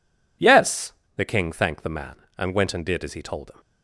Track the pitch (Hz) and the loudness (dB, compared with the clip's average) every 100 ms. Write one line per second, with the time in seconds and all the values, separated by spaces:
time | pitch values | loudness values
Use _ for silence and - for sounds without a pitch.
0 | _ _ _ _ 180 262 - - - _ | _ _ _ _ 6 8 6 -6 -10 _
1 | _ - 98 107 82 - 92 76 - 78 | _ -6 0 0 -2 -2 -2 -2 -8 -8
2 | 69 - _ - 92 95 95 90 82 85 | -10 -16 _ -6 -2 0 0 -2 -4 -4
3 | 76 80 - 80 67 - _ _ | -6 -12 -10 -10 -10 -20 _ _